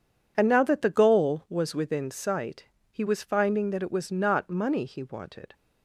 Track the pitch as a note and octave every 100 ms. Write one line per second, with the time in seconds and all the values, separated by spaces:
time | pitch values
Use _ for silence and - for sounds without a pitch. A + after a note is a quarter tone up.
0 | _ _ _ - A3 B3 C4+ D4 G#3 F#3+
1 | G#3+ A3 C#3+ D3+ _ E3+ D#3+ D3 D#3 D3
2 | C3+ - - F#3+ A#2+ - _ _ _ -
3 | G#3 G#3 - G3+ G3+ G#3 G3+ F#3+ F#3+ F#3
4 | - F#3 G#3 F3+ - F3+ A3+ C#4+ C3 -
5 | C3 A2+ F2 - - - _ _